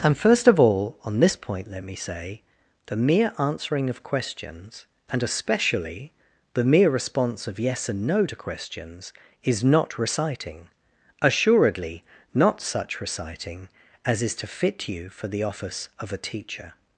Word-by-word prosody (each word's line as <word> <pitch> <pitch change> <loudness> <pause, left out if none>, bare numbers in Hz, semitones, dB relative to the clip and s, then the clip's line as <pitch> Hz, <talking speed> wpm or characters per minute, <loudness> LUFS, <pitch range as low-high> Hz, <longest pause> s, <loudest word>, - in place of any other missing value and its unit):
And 150 -2 +5
first 240 +3 +5
of 245 - +9
all, 105 -2 +4
on 110 0 -3
this 180 +6 +6
point, 100 +1 -8
let 95 -1 -10
me 95 0 -11
say, 90 +4 -9 0.5
the - - -5
mere 160 - +3
answering 145 -1 -1
of 125 - -5
questions, 95 +8 -7 0.2
and - - -1
especially, 85 - -1 0.4
the 120 - +2
mere 160 +9 +7
response 125 -3 -2
of 105 -2 -8
yes 130 +2 -2
and 100 +3 -3
no 205 +3 +3
to 185 - -4
questions, 85 +3 -10 0.3
is 120 -3 0
not 150 +2 +3
reciting, 115 - -3 0.5
assuredly 80 +1 +3 0.3
not - - +4
such - - -4
reciting 90 +2 -8 0.4
as - - +1
is - - -1
to - - -7
fit - - -3
you 85 +2 -8
for 105 +3 -9
the 105 +1 -4
office 105 -1 -6
of - - -9
a - - -3
teacher. - - -9
115 Hz, 155 wpm, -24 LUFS, 95-145 Hz, 0.5 s, of